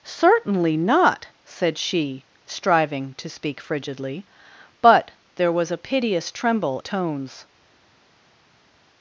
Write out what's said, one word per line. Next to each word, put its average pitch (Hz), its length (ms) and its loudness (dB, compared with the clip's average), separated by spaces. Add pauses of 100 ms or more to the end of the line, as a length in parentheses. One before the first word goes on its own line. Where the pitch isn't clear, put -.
"Certainly 202 720 2
not," 233 500 2 (180)
said 160 320 -4
she, 139 480 -4 (220)
striving 147 720 0
to 170 100 -14
speak - 320 -8
frigidly; 139 640 -8 (560)
but 226 300 6 (240)
there 175 160 2
was 170 180 -2
a 175 80 -4
piteous 220 540 -2
tremble 190 480 -2
tones. 151 720 -6 (1500)